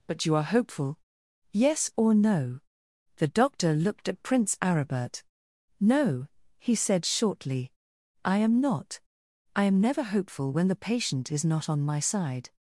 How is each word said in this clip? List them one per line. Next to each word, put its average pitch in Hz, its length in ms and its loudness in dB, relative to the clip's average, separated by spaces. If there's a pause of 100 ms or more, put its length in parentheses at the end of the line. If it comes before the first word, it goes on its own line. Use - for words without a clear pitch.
'But 160 180 -4
you 156 100 4
are 151 80 2
hopeful? 151 560 -2 (520)
Yes 277 440 0
or 220 180 4
no.' 175 460 2 (580)
The 160 100 0
doctor 180 460 2
looked 165 340 -2
at 190 160 -6
Prince 247 380 0
Aribert. 143 640 -2 (560)
'No!' 202 480 2 (320)
he 240 160 0
said 185 300 0
shortly. 135 680 -4 (520)
'I 185 140 0
am 226 240 2
not. 262 380 -2 (560)
I 202 80 2
am 196 180 4
never 277 220 0
hopeful 185 480 -4
when 165 160 0
the 196 80 0
patient 185 560 -4
is 147 120 -2
not 160 240 -2
on 147 140 -2
my 147 180 -2
side. 147 520 -4 (180)